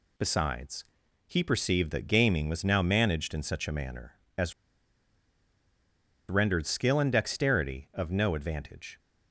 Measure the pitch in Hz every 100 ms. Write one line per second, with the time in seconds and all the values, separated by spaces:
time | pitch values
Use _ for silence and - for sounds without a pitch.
0 | _ _ 104 - 76 62 67 - - _
1 | _ _ _ 180 - 107 - 90 82 73
2 | - 107 117 85 76 80 98 101 87 104
3 | 113 80 - 78 - - - 76 65 60
4 | 60 _ _ - 87 - _ _ _ _
5 | _ _ _ _ _ _ _ _ _ _
6 | _ _ - 95 104 87 78 - 123 147
7 | 143 117 - - 139 113 67 65 67 -
8 | 82 95 107 78 76 76 - - - -
9 | _ _ _